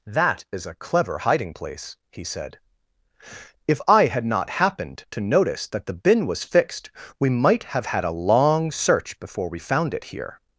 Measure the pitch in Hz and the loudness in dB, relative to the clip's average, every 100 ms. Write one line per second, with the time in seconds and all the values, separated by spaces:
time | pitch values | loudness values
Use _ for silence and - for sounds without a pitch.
0 | - 113 170 92 - 95 87 82 - 175 | -2 0 0 -2 -8 -10 -10 -14 -2 0
1 | 104 76 117 147 92 76 76 69 - - | 0 -2 0 0 -2 -10 -10 -10 -16 -20
2 | _ - 87 90 71 - _ _ _ _ | _ -14 -10 -10 -10 -14 _ _ _ _
3 | _ _ - - - _ - 147 - 214 | _ _ -20 -20 -20 _ -2 0 6 6
4 | 147 123 117 107 - - 185 196 80 65 | 6 2 0 -2 -2 0 0 0 -10 -10
5 | - - 101 160 185 - - 104 - 90 | -12 -6 2 2 2 -2 -8 -8 -8 -2
6 | 175 233 131 82 - 170 - - - - | 2 2 2 -4 2 2 2 -10 -16 -20
7 | - _ 135 123 139 226 - 131 - 104 | -20 _ 0 4 4 2 0 -4 -2 -2
8 | 85 85 90 117 147 156 160 - - 123 | -2 -2 4 6 6 2 -2 -2 2 2
9 | - - 101 - 90 82 - 139 160 90 | 0 -16 -10 -6 -6 -8 -2 -2 0 -4
10 | - - - - _ | -8 -10 -12 -14 _